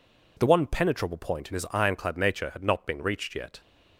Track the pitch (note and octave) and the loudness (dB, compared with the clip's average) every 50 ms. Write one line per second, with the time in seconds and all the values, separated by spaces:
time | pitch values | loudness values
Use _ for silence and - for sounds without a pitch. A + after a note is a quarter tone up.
0 | _ _ _ _ _ _ _ - A#2+ B2+ E3+ G3 D3 - - - E3+ F3+ C3 - | _ _ _ _ _ _ _ 0 6 6 6 6 6 0 0 2 2 2 2 0
1 | - F2 E2+ D#2+ - - F2+ D2+ C#2+ - - F2+ D#2+ - - G#2 G#2 G2+ F#2 - | -2 -4 -4 -8 -4 -4 -4 -4 -4 -6 -6 -6 -6 -2 0 2 2 2 2 0
2 | - F2+ E2 E2+ F#2+ G2+ F#2+ - - D2+ - F2 F#2+ G2+ F#2+ - _ - D#2 C#2+ | -2 -4 -2 2 0 0 0 0 -6 -8 -8 -2 2 2 2 2 _ -6 -6 -2
3 | D#2 G2 G#2 - - - - - B1 - - - _ _ _ _ _ _ _ | 0 -2 -2 -2 -6 -8 -8 -8 -10 -10 -14 -20 _ _ _ _ _ _ _